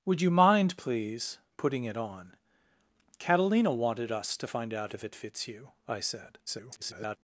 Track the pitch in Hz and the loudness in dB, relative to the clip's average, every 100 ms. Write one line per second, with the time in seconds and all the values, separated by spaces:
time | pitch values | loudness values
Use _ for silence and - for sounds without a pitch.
0 | - 175 180 175 185 208 190 - - 117 | 0 2 4 8 8 8 4 0 -2 -2
1 | 107 117 - - _ - 147 135 120 110 | -2 -6 -8 -12 _ -2 -2 0 -4 -4
2 | 107 95 90 _ _ _ _ _ _ _ | -6 -8 -16 _ _ _ _ _ _ _
3 | _ _ - 175 190 220 220 120 117 113 | _ _ 2 4 6 4 4 2 0 0
4 | 117 110 - - - 123 113 110 104 101 | -2 -4 -4 -8 -6 -6 -4 -6 -6 -8
5 | 110 - 107 - - 107 139 _ - 107 | -10 -10 -12 -10 -10 -12 -18 _ -8 -4
6 | - 113 - - - - 117 - - - | -4 -6 -14 -14 -12 -12 -12 -12 -12 -8
7 | 107 104 _ | -10 -10 _